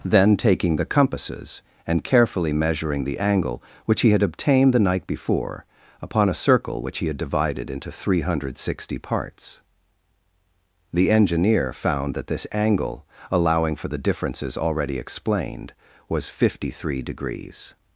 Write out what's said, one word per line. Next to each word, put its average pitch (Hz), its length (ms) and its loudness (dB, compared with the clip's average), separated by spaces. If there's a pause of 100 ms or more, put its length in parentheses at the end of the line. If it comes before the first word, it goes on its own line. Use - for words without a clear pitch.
Then 98 320 6
taking 90 420 2
the 82 80 0
compasses, - 760 -2 (240)
and 82 180 0
carefully 101 500 2
measuring 78 500 0
the 65 160 -4
angle 95 420 0 (240)
which 110 160 0
he 113 100 6
had 104 120 4
obtained 131 500 2
the 123 60 4
night 92 260 2
before, 62 600 -4 (360)
upon 104 280 2
a 87 40 0
circle 123 480 2
which 64 160 -6
he 85 100 -2
had 76 100 -4
divided 73 520 -2
into 67 220 -8
three 92 300 0
hundred 73 360 -2
sixty - 400 -6
parts, - 640 -8 (1300)
the 87 180 4
engineer 87 600 4
found 69 440 -2
that 71 120 -6
this - 240 -4
angle, 98 540 -2 (240)
allowing 82 460 2
for - 120 -8
the 71 100 -4
differences 71 600 -2
already 76 400 -2
explained, 62 760 -4 (380)
was 78 200 -2
fifty - 380 0
three 67 380 -4
degrees. 60 720 -10 (200)